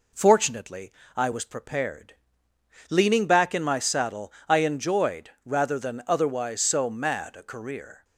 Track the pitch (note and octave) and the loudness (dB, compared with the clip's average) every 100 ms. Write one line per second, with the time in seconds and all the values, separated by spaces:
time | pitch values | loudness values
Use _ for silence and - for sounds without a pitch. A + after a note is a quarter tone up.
0 | _ - G3 G#3+ - A2+ - F#2 F#2+ _ | _ 2 6 6 4 -6 -12 -14 -14 _
1 | - - B2+ A#2 - A#2+ - C#3+ B2 D2 | -10 -2 -2 -2 -8 -12 -8 -6 -6 -8
2 | - _ _ _ _ _ _ - - E3 | -20 _ _ _ _ _ _ -20 0 2
3 | G3+ A3+ F#3 F3 F3 F3 D3+ C3+ - D3 | 4 2 6 4 4 0 0 0 0 0
4 | A#2 G#2 G2+ - - D#3+ D#3 C#3+ D#3 G3 | -2 -4 -10 -14 2 2 2 -2 -2 0
5 | D3 E2 - _ B2 C#3 C#3 C#3+ B2+ A#2+ | 0 -2 -16 _ -4 -2 0 -2 -6 -8
6 | - E3 D3+ B2+ A#2+ A2 - D3+ B2 A2 | -2 0 0 -2 -6 -2 0 0 -2 -2
7 | D3+ A#2 - F2+ - A#2+ A#2 C3 C#2 - | -4 -4 -8 -16 -16 -12 -10 -12 -14 -20
8 | _ | _